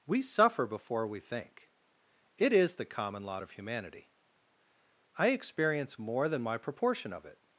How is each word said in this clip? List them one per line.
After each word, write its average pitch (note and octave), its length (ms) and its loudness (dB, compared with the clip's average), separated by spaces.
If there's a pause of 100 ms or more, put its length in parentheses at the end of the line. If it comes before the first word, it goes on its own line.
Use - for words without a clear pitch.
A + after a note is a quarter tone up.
We G#3+ 140 2
suffer A3 440 4
before A2 400 -2
we G#2 140 -6
think; - 520 -10 (680)
it B3 140 4
is F#3 240 6
the A2+ 100 -6
common G2+ 380 -6
lot G2 200 -6
of F#2 100 -12
humanity. G2+ 600 -10 (1040)
I F#3 120 4
experience D#3 680 -2
more A#2+ 320 -2
than C#3 120 -2
my A2+ 160 -2
proportion A#3 540 -4
of E2 140 -12
it. - 160 -20 (160)